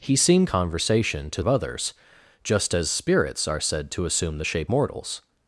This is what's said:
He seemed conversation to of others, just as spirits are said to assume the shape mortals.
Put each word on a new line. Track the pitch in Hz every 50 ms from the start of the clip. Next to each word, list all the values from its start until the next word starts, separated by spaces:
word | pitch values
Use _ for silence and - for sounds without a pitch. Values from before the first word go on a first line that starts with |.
He | - - 135
seemed | 135 - - 175 185
conversation | 185 175 - 92 90 85 80 85 - - 110 113 107 - - 73 71 73
to | - -
of | -
others, | 104 139 - - 123 120 - - - - _ _ - - - - _ _ _ _
just | - 107 101 - - -
as | 87 82 -
spirits | - - - - 185 175 87 69 - - -
are | - 78 78
said | - - 85 76 73 71
to | - - 87
assume | 80 - - 90 82 76
the | 73 76
shape | - - 85 78 -
mortals. | 113 143 131 - - - - - - - _ _ _ _ _